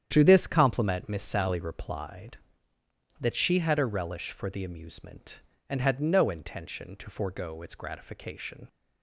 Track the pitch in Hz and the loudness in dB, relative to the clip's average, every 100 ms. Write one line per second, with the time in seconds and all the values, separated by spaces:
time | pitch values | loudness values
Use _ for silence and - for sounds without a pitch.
0 | _ 151 151 190 - 160 135 - 104 92 | _ 6 10 8 8 4 4 4 0 0
1 | - 104 - 104 95 90 90 - - 76 | -4 -2 0 2 2 0 -4 -8 -8 -6
2 | 76 95 107 - _ _ _ _ _ _ | -8 -12 -14 -18 _ _ _ _ _ _
3 | _ _ 123 - - 180 165 151 127 101 | _ _ -2 0 2 2 2 2 0 -2
4 | 85 87 - - 98 95 92 82 82 - | -4 -6 -8 -6 -6 -4 -6 -8 -10 -12
5 | 90 85 - - _ _ _ 135 135 131 | -14 -14 -12 -12 _ _ _ 0 0 0
6 | 151 190 123 82 - - 82 - - 101 | 2 4 2 0 -8 -12 -10 -12 -12 -12
7 | - - 98 92 87 80 85 - 76 80 | -12 -6 -6 -4 -8 -8 -10 -10 -8 -10
8 | - - - - - - 120 _ _ _ | -12 -12 -12 -10 -12 -12 -18 _ _ _